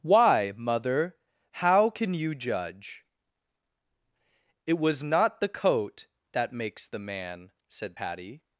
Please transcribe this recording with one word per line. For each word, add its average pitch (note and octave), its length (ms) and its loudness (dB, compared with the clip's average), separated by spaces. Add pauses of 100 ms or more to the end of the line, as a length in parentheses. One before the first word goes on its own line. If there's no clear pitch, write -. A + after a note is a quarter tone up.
"Why, D#3 540 6
mother, A#2+ 600 -2 (340)
how F#3+ 380 4
can G#3+ 240 -4
you D#3 220 -2
judge?" G2+ 720 -6 (1600)
"It E3 120 0
was D3+ 240 0
not E3+ 380 0
the G3+ 80 0
coat C3 580 -2 (260)
that A#2+ 200 -2
makes A2+ 340 -8
the A2+ 120 -10
man," F#2 540 -10 (140)
said F2+ 300 -10
Patty. F#2 480 -10 (180)